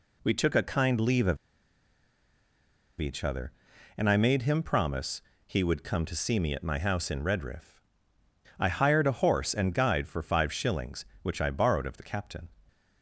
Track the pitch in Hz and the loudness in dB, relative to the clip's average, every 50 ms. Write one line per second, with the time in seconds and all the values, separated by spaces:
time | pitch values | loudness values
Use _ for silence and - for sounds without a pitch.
0 | _ _ _ _ - - 117 - - 151 - 123 98 - - 139 131 131 127 110 | _ _ _ _ 0 0 0 2 0 2 2 2 0 2 0 2 2 2 2 2
1 | 110 120 131 123 107 92 80 - _ _ _ _ _ _ _ _ _ _ _ _ | 2 2 2 4 2 2 0 0 _ _ _ _ _ _ _ _ _ _ _ _
2 | _ _ _ _ _ _ _ _ _ _ _ _ _ _ _ _ _ _ _ - | _ _ _ _ _ _ _ _ _ _ _ _ _ _ _ _ _ _ _ -6
3 | 78 69 65 - - 73 65 65 64 65 _ _ _ _ - - - - - - | -6 -6 -4 -4 -4 -4 -4 -4 -8 -10 _ _ _ _ -20 -20 -20 -18 -6 -2
4 | 107 104 101 104 107 123 135 135 113 139 151 160 156 - - 120 85 73 69 67 | 2 4 4 6 4 4 2 2 2 0 0 0 0 0 0 0 2 0 -2 -4
5 | - - - - _ _ _ _ _ _ - 101 90 85 82 73 - - - 87 | -6 -6 -10 -12 _ _ _ _ _ _ 0 2 2 2 0 0 -2 -4 -2 -2
6 | 82 - 87 - - - 120 104 85 76 71 - - 80 73 76 82 101 95 87 | -2 -2 -4 -6 -4 -2 0 0 0 0 -2 -4 -4 -4 -4 -2 0 0 -2 -2
7 | - - 73 69 71 87 104 92 73 60 67 - - - _ _ _ _ _ _ | -2 -4 -4 -2 0 -2 -2 -2 -4 -8 -10 -12 -16 -20 _ _ _ _ _ _
8 | _ _ _ _ _ _ _ _ _ - - - - 92 - - 139 143 151 156 | _ _ _ _ _ _ _ _ _ -20 -6 -2 -2 -2 0 2 2 4 4 4
9 | 147 139 123 - - 175 - 67 67 - - 107 95 95 82 - 131 123 92 73 | 4 2 0 2 2 2 2 2 0 -2 -2 0 0 0 2 2 2 2 2 0
10 | 69 - - 82 78 - 90 82 78 76 - - - 123 98 73 64 65 69 - | -2 -2 -6 -6 -2 0 2 2 2 0 -2 -2 -2 -2 -2 -2 -4 -6 -10 -14
11 | - - - - - 90 85 - 78 71 69 73 104 123 104 71 65 67 64 - | -14 -16 -20 -6 -6 -6 -2 -2 -2 -2 0 2 2 2 2 2 -2 -4 -8 -10
12 | - - - 104 - - - - 85 82 - - _ - _ _ _ _ _ _ | -12 -8 -8 -8 -8 -10 -14 -14 -14 -14 -20 -20 _ -20 _ _ _ _ _ _